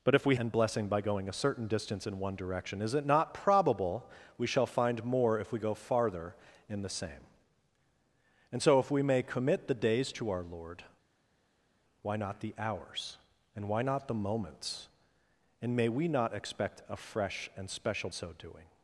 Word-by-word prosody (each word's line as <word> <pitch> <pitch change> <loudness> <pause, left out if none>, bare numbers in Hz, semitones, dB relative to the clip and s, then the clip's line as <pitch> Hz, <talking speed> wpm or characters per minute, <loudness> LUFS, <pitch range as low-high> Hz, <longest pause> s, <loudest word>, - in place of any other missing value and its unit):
But 125 - +7
if 140 - +4
we 140 -1 +7
and 115 -1 -2
blessing 110 -1 +2
by 105 +1 +2
going 100 -2 -2
a - - -7
certain 125 +1 0
distance 110 -1 -3
in 100 -3 -5
one 95 0 -3
direction, 95 +1 -5
is 110 +4 -1
it 150 -1 +1
not 150 +3 +5
probable 195 - +3 0.3
we 120 - -1
shall 120 - +4
find 120 -2 +1
more 120 -3 +3
if - - -7
we 120 - -2
go 110 0 -1
farther 110 -6 -1 0.3
in 105 -1 -6
the 95 - -6
same? 100 - -6 1.3
And 125 0 -4
so, 135 - +9
if 130 +2 -1
we 140 -1 +4
may 135 -2 +4
commit 135 +12 0
the - - +3
days 120 +3 +2
to 115 - -4
our 90 -2 -2
Lord, 85 +1 -13 1.2
why 105 +1 -2
not 105 0 -5
the 110 -2 -6
hours, 110 0 -5 0.4
and 100 0 -7
why 110 +2 +1
not 135 +2 -1
the - - -2
moments? 105 -1 -4 0.7
And 120 +1 -1
may 115 -1 +4
we 140 +9 +1
not 120 -9 +1
expect 105 - -5
a - - -7
fresh - - -4
and 95 0 -11
special - - -3
so - - -8
doing? - - -17
110 Hz, 190 wpm, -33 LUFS, 100-125 Hz, 1.3 s, so